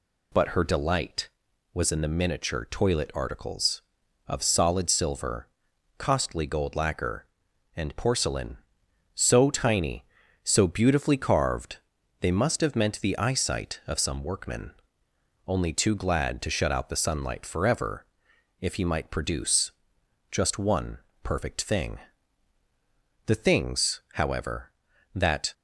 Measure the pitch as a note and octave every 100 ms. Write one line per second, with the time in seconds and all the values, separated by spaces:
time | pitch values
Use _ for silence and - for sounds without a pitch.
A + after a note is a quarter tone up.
0 | _ _ _ G2 - F#2+ E2 D#2+ D2+ F2
1 | - - - _ _ _ _ F2+ E2+ D#2
2 | D#2 E2 F2+ D2 - A#1+ A#1 - G2+ D#2+
3 | - - C2+ - - - - - _ _
4 | _ _ - C#2 - - E2+ F#2 F2 -
5 | D#2+ C#2 B1+ A#1 - _ _ _ _ _
6 | - C3 - E2+ C#2+ D2+ C#2+ D#2 D#2 D2+
7 | B1 G#1 - _ _ _ _ - D2+ -
8 | A#2+ A#2+ - C2+ A#1 - _ _ _ _
9 | _ - - B2 C#3 - B2 G#2 D2 A1+
10 | _ _ _ _ - - F#2 G2+ A#2+ C#3
11 | D3 C#3 - F2 C2 A#1+ - - _ _
12 | _ _ F2+ F#2 C#3+ - D#3 A#2+ G#2+ -
13 | G2+ - A2+ C3 - A#1+ - - - D2
14 | - C2+ C#2+ F#2+ - - G2+ - _ _
15 | _ _ _ _ - F#2 E2+ D2+ A2+ G2+
16 | F#2 E2+ C2 B1+ - - D#2+ C2 - C#2+
17 | - D2+ C2 A#1+ - E2 G2+ - G#1+ G1+
18 | _ _ _ _ _ _ F#2 - F2 D#2+
19 | - - D#2 D2+ - - - _ _ _
20 | _ _ _ - F#2+ - G2+ F2+ A#1 A1+
21 | _ _ - C#2 D2 - - G#2 A#1 G#1+
22 | - _ _ _ _ _ _ _ _ _
23 | _ _ - D3 - D3 B1 B1+ - -
24 | _ - D2 B1+ A#1+ A#1 - _ _ _
25 | _ F#2 F2 D2+ - -